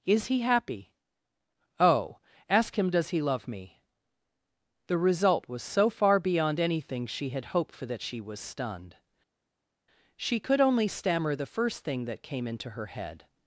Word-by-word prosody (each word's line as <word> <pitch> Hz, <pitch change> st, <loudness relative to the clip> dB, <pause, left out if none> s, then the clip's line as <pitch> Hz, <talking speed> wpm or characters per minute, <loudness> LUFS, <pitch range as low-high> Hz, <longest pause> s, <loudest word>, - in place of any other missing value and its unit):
"Is 210 Hz, +2 st, +3 dB
he 260 Hz, 0 st, +1 dB
happy? 235 Hz, -, 0 dB, 0.8 s
Oh, -, -, +5 dB, 0.3 s
ask 220 Hz, +4 st, +3 dB
him 190 Hz, -2 st, +2 dB
does 175 Hz, -2 st, +1 dB
he 170 Hz, -3 st, 0 dB
love 135 Hz, -8 st, -2 dB
me?" 95 Hz, -5 st, -11 dB, 1.1 s
The 175 Hz, -, +1 dB
result 180 Hz, +1 st, +3 dB
was 125 Hz, 0 st, -8 dB
so 205 Hz, +3 st, +3 dB
far 200 Hz, -2 st, +5 dB
beyond 170 Hz, -4 st, +1 dB
anything 160 Hz, -7 st, -1 dB
she 135 Hz, +4 st, -5 dB
had 130 Hz, -1 st, -6 dB
hoped 175 Hz, -4 st, -2 dB
for -, -, -9 dB
that 120 Hz, -2 st, -6 dB
she 120 Hz, -, -6 dB
was 105 Hz, -1 st, -10 dB
stunned. 100 Hz, -9 st, -8 dB, 1.2 s
She 235 Hz, -2 st, -1 dB
could 275 Hz, +5 st, +3 dB
only 245 Hz, -5 st, +4 dB
stammer 165 Hz, -6 st, -1 dB
the 140 Hz, -, -4 dB
first 230 Hz, +10 st, -3 dB
thing 130 Hz, -5 st, -4 dB
that 115 Hz, -2 st, -8 dB
came 130 Hz, -5 st, -6 dB
into 115 Hz, +2 st, -7 dB
her 110 Hz, -2 st, -8 dB
head. -, -, -10 dB
160 Hz, 165 wpm, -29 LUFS, 125-200 Hz, 1.2 s, Oh